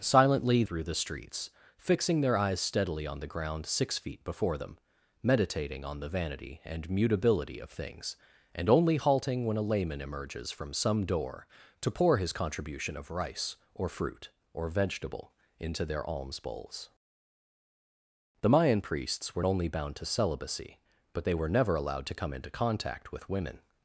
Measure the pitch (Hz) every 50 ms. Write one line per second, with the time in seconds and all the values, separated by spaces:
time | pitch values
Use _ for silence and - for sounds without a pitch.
0 | - - - 131 135 139 139 127 - 123 123 120 113 - 87 82 78 82 80 -
1 | - - 80 64 - - - - - - _ _ - - _ _ - - 180 165
2 | - - 170 156 143 127 120 98 101 98 95 92 - - - 107 98 90 78 78
3 | 76 71 71 71 73 71 - 82 80 78 78 78 76 - - - 131 - - -
4 | - - - - _ - - - 110 - 78 69 - 50 - _ _ _ _ _
5 | _ _ _ _ - 113 135 117 98 - - 82 73 71 69 67 69 71 73 71
6 | 71 73 85 92 85 76 69 67 58 62 - - _ - 80 82 78 82 95 98
7 | 110 117 110 95 104 120 110 82 71 - - - - - - - 78 - - -
8 | - - - _ _ _ _ _ _ _ _ - 87 92 117 156 175 165 160 147
9 | - 147 139 131 - 139 127 127 120 113 107 107 107 104 110 104 92 80 76 67
10 | 69 69 73 71 69 69 - 60 60 - - - - 69 67 - - 113 107 110
11 | 98 85 92 80 69 65 - - - _ - - - - _ _ - 120 - -
12 | 175 175 143 98 90 82 - - 90 78 - - 76 76 73 - - - 76 71
13 | 73 - 82 90 85 - - - - - - _ _ _ _ - 95 82 - -
14 | 82 67 - - - - _ _ _ _ _ - 82 82 82 101 98 90 - -
15 | - 69 - - - - _ _ _ _ _ _ - 80 78 - 87 76 78 76
16 | - - 80 69 67 67 67 - - - 55 - - - - - - - _ _
17 | _ _ _ _ _ _ _ _ _ _ _ _ _ _ _ _ _ _ _ _
18 | _ _ _ _ _ _ _ _ - 110 127 156 170 147 113 101 - - 80 71
19 | 64 - - - - - - 90 87 95 95 92 85 82 78 80 73 73 73 -
20 | - - - - 110 87 73 69 - - - - - - - _ _ _ _ _
21 | _ _ _ 87 82 95 87 80 80 78 90 123 131 101 85 76 71 71 69 69
22 | 71 - - - 90 78 69 65 67 73 - - 120 117 110 101 - 67 - -
23 | - - - - - - 95 98 87 64 - - _ _ _ _